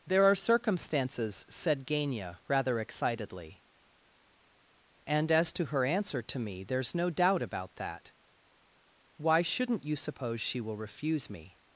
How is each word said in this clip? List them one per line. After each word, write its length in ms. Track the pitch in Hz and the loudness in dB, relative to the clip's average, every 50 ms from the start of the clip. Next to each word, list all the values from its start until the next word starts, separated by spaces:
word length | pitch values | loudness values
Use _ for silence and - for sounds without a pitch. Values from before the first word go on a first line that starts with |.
| _ | _
There 200 | - 185 190 196 | 2 4 6 8
are 100 | 196 196 | 8 6
circumstances," 1080 | 190 - - 233 233 - 220 190 175 - - - 143 131 127 - - 117 107 104 - - | 6 4 4 4 4 4 0 0 0 -2 0 0 0 0 0 0 -2 -2 -2 -2 -8 -16
said 380 | - - - - 170 147 135 131 | -18 -18 -4 0 0 0 0 0
Gania, 540 | - 151 147 147 143 131 110 95 87 90 - _ | -2 0 0 0 0 -2 -2 -4 -8 -10 -12 _
rather 320 | - 139 135 127 131 120 113 | 0 0 2 2 2 0 0
excitedly. 840 | 110 - - - 143 123 120 110 107 - 92 90 82 78 - - _ _ _ _ _ _ _ _ _ _ _ _ _ _ _ _ _ _ _ _ _ _ _ _ _ _ _ _ _ | -2 -4 -4 -2 0 0 0 -2 -6 -8 -8 -10 -10 -12 -16 -20 _ _ _ _ _ _ _ _ _ _ _ _ _ _ _ _ _ _ _ _ _ _ _ _ _ _ _ _ _
"And 240 | 139 151 151 156 156 | 0 0 0 2 4
as 220 | 160 160 170 - - | 4 4 4 2 -2
to 120 | - 165 | -4 -2
her 200 | 117 147 139 127 | 0 2 2 2
answer 360 | 131 160 196 208 - - 127 | 2 2 0 -2 -2 -4 -4
to 180 | 113 - - 135 | -4 -4 -4 -4
me, 240 | 117 107 92 92 95 | -4 -4 -4 -8 -4
there's 300 | 104 131 127 127 - - | -2 -2 -2 -2 -2 -2
no 140 | 170 175 180 | 0 0 0
doubt 320 | 151 - 175 185 196 165 | 2 2 2 2 4 2
about 340 | 123 98 110 95 92 92 _ | -2 -2 -4 -6 -6 -8 _
that. 340 | - 98 87 85 85 _ - _ _ _ _ _ _ _ _ _ _ _ _ _ _ _ _ _ _ _ _ _ | -6 -6 -6 -6 -8 _ -20 _ _ _ _ _ _ _ _ _ _ _ _ _ _ _ _ _ _ _ _ _
Why 240 | - 147 160 160 170 | -2 2 4 4 4
shouldn't 440 | 175 - - - 202 - 226 - - | 4 2 0 -2 0 0 0 -2 0
you 100 | 151 151 | -4 -4
suppose 460 | 143 - - - - 135 117 117 113 | -2 -4 -8 -6 -4 -4 -4 -4 -4
she 180 | - - - 127 | -4 -4 -4 -4
will 180 | 110 110 107 | -4 -4 -4
refuse 520 | 104 110 104 - - - 156 160 147 - - | -6 -6 -10 -8 -6 -2 0 0 -2 -2 -6
me?" 300 | 101 82 80 95 - _ _ _ _ | -10 -12 -12 -16 -20 _ _ _ _